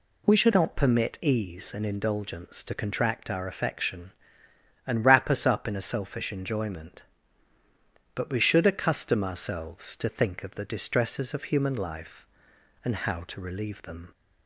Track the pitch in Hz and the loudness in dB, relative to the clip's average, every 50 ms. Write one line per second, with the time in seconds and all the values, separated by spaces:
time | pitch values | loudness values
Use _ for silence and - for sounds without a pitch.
0 | _ _ _ _ _ - 214 208 - 233 - 190 170 202 - - 147 127 117 117 | _ _ _ _ _ 4 4 6 6 4 6 4 2 2 2 2 4 4 4 4
1 | 113 - - - - 156 131 117 101 87 87 90 - - - 107 107 104 101 101 | 2 0 -4 -2 0 2 2 2 0 -4 -6 -6 -6 -6 -4 -2 -2 -2 -2 0
2 | 104 110 104 104 104 - - 87 87 - - - - - 110 - - 104 - - | 0 0 0 0 -4 -6 -10 -10 -12 -10 -10 -10 -8 -6 -6 -4 -4 -4 0 0
3 | 123 110 113 - - - 104 92 92 95 - - 123 127 - - - - - 90 | 0 0 0 -4 -6 -6 -4 -4 -4 -6 -4 -4 -4 -4 -4 -4 -6 -6 -6 -8
4 | 85 95 _ _ _ _ _ _ - _ _ _ _ _ _ _ _ - 120 113 | -14 -16 _ _ _ _ _ _ -20 _ _ _ _ _ _ _ _ -4 -2 2
5 | 107 131 135 123 - - 143 - - 135 110 - - 117 104 98 - - - 110 | 8 8 8 8 6 2 0 4 4 2 2 2 -2 -4 -4 -2 -2 -2 -2 -2
6 | 95 - - - - - 104 95 92 - 110 107 110 107 95 80 78 82 _ - | -4 -6 -8 -8 -8 -6 -6 -8 -6 -4 -4 -4 -4 -4 -6 -8 -10 -14 _ -20
7 | - _ _ _ _ _ _ _ _ _ _ _ _ _ _ _ _ _ _ _ | -20 _ _ _ _ _ _ _ _ _ _ _ _ _ _ _ _ _ _ _
8 | _ _ _ - 127 - 139 117 - - - 165 170 202 196 - - 170 147 - | _ _ _ -8 -6 -2 0 2 2 6 4 6 6 4 2 2 0 0 0 0
9 | - - 120 107 98 92 92 - - - 98 82 80 80 82 - - - - _ | 2 2 2 2 2 0 0 0 0 0 -2 -4 -6 -8 -10 -10 -10 -10 -6 _
10 | - 110 - - 123 98 90 - - 90 - 104 104 - 113 104 - - - 123 | -4 -4 0 0 0 0 0 -8 -10 -10 -8 -8 -8 -6 -2 -2 -2 0 2 0
11 | 117 - - - 131 - - - - - 147 143 139 139 135 113 95 82 80 80 | 2 2 -2 -4 -4 -4 -6 -6 -4 0 0 0 2 0 -2 -2 -4 -4 -6 -8
12 | 80 - - - - _ _ _ _ _ _ _ _ _ _ _ - 127 110 90 | -12 -14 -18 -20 -20 _ _ _ _ _ _ _ _ _ _ _ -2 -2 -2 0
13 | - - 90 82 85 - - 101 90 90 90 98 107 107 101 - - 90 87 85 | -2 -2 -2 -4 -6 -10 -10 -10 -8 -8 -6 -6 -6 -6 -8 -10 -12 -12 -12 -12
14 | 87 90 _ _ _ _ _ _ _ | -12 -16 _ _ _ _ _ _ _